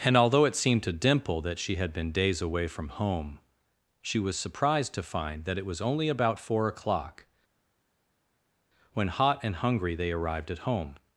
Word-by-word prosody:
And 125 -2 +7
although 135 +5 +8
it 145 - +1
seemed 120 -4 +4
to 95 - -2
Dimple 90 - +2
that 85 -1 -4
she 100 - -2
had 90 -3 -3
been 80 0 -4
days 95 -1 +2
away 85 0 -1
from 80 -2 -9
home, 80 -9 -4 0.6
she - - -2
was 95 -4 -1
surprised 140 - 0
to 100 - -4
find 80 -3 -6
that 95 +1 -2
it 95 - -7
was 90 -3 -6
only 145 +8 0
about 115 -6 +1
four 110 -1 0
o'clock, 105 - -4 1.7
when 105 -3 0
hot 135 +11 +3
and 110 -5 -3
hungry 100 -5 0
they 85 0 -2
arrived 80 -2 -3
at - - -8
home. 70 -4 -2
95 Hz, 185 wpm, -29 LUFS, 85-120 Hz, 1.7 s, although